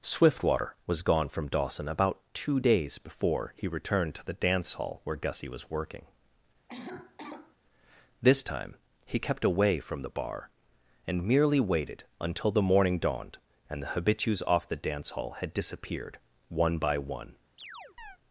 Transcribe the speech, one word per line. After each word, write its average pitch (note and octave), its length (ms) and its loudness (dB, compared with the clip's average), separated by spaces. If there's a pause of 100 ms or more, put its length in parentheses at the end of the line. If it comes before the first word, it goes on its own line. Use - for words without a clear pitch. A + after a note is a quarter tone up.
Swiftwater D2+ 680 2 (140)
was E2+ 160 -2
gone D#2 260 4
from D#2 180 -6
Dawson C#2+ 400 -2
about F#2+ 300 0 (160)
two C#3+ 260 -2
days G#2+ 380 2
before C#2+ 580 -2
he - 120 -6
returned E2 480 -2
to - 100 -12
the F2+ 80 -6
dance F#2 400 0
hall - 300 -8
where D#2 120 -4
Gussie C#2+ 340 -6
was B1 200 -12
working. D#2 360 -6 (2250)
This B2+ 220 6
time G1+ 320 -6 (300)
he - 160 -4
kept - 240 -2
away F#2+ 340 4
from C#2 240 -6
the B1+ 80 -8
bar G#1+ 400 -6 (560)
and F2+ 200 -2
merely C#3+ 340 4
waited D#2+ 420 0 (180)
until E2+ 300 0
the G#2 120 4
morning F#2+ 360 6
dawned B1+ 400 -2 (320)
and D2 140 -4
the - 40 -8
habitues G#2 600 0
off F2 200 2
the - 60 -4
dance D2 360 -6
hall A#1 300 -6
had F2 140 -6
disappeared - 640 -6 (300)
one E2 280 2
by D2 220 0
one. C2+ 380 -8 (960)